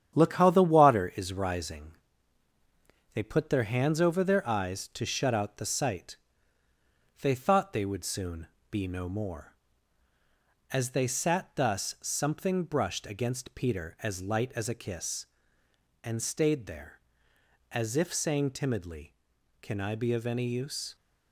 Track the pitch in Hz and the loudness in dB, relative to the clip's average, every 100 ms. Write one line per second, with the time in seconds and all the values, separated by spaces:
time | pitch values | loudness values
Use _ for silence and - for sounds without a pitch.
0 | _ 143 160 - 180 180 180 156 143 110 | _ 4 4 6 6 8 8 10 10 8
1 | 90 - 92 95 92 90 82 78 78 80 | 0 -4 -6 -2 -2 -2 -6 -10 -14 -20
2 | _ _ _ _ _ _ _ _ _ _ | _ _ _ _ _ _ _ _ _ _
3 | _ - 101 156 - 139 104 123 139 160 | _ -8 -2 -2 0 0 0 0 0 2
4 | 175 170 185 196 117 107 92 98 - - | 2 2 2 0 2 -2 -2 -6 -10 -8
5 | 110 - 135 110 104 - 110 - 139 95 | -6 0 0 0 -2 -6 -6 -2 -2 -4
6 | - - _ _ _ _ _ _ _ _ | -10 -20 _ _ _ _ _ _ _ _
7 | _ _ 143 127 - 196 - 113 98 98 | _ _ -2 0 4 4 4 -4 -2 -4
8 | - - 90 82 82 _ _ 107 92 90 | -6 -6 -6 -8 -12 _ _ -4 -4 -4
9 | 90 101 104 76 - _ _ _ _ _ | -4 -4 -6 -8 -14 _ _ _ _ _
10 | _ _ _ _ _ _ _ 135 127 139 | _ _ _ _ _ _ _ -4 -2 0
11 | 127 - 170 175 - - 123 98 - - | 0 0 0 0 -2 0 0 0 -6 -8
12 | - - 147 151 190 185 170 143 95 - | -8 -2 -2 -2 -2 -2 -2 -2 -2 -4
13 | - 104 120 127 - - 127 95 82 - | -10 -4 -4 -4 -10 -4 -2 -2 -8 -8
14 | 110 92 95 110 123 120 113 117 - 82 | -8 -6 -2 -2 -2 -4 -6 -6 -8 -8
15 | - - - _ _ _ _ _ _ _ | -8 -8 -12 _ _ _ _ _ _ _
16 | 120 113 - - 156 151 95 78 71 - | -6 -4 -6 0 0 0 -6 -14 -14 -20
17 | _ _ _ _ _ _ _ 120 113 131 | _ _ _ _ _ _ _ -4 0 0
18 | 175 - - 143 143 135 139 110 87 78 | 0 -2 0 0 0 -2 -2 -2 -4 -14
19 | 73 _ _ _ _ _ - 101 98 110 | -16 _ _ _ _ _ -8 -6 -4 -2
20 | 120 117 117 120 123 123 139 - - - | -2 -2 -2 -4 -4 -4 -6 -8 -10 -14
21 | _ _ _ | _ _ _